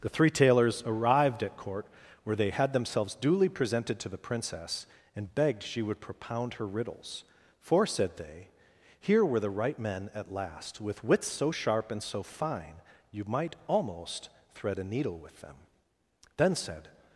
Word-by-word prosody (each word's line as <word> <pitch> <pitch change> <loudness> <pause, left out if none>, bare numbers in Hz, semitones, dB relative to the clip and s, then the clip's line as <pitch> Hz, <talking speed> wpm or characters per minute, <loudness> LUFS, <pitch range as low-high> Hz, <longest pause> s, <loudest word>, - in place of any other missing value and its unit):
The - - -3
three 160 0 +6
tailors 120 -5 +6
arrived 120 +2 +4
at - - -5
Court, 100 +1 -7 0.4
where 110 0 -1
they 110 -2 +2
had 135 +6 +1
themselves 110 -4 0
duly 180 - +4
presented 115 - -1
to - - -6
the 95 - -9
Princess, 115 -9 -5 0.3
and 105 -2 -9
begged 140 -8 +2
she 140 -6 -4
would 105 -1 -3
propound 115 +2 -6
her 110 - -5
riddles, 110 +4 -6 0.4
'for,' - - +4
said - - -1
they, - - -14 0.5
'here 215 +3 +5
were 115 - +2
the 105 -1 -1
right 105 +8 -2
men 100 -3 -5
at 100 -3 -9
last, 95 -1 -8
with 105 -1 -6
wits 200 - +4
so 145 +2 0
sharp 110 -8 0
and 110 -1 -5
so 105 -2 -5
fine 95 - -6 0.3
you 105 0 -7
might 150 +10 -2
almost 155 - -2 0.2
thread 100 -2 -4
a 95 - -4
needle 110 - -3
with - - -18
them. - - -17 0.8
Then - - +5
said - - -6
110 Hz, 170 wpm, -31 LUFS, 100-135 Hz, 0.8 s, three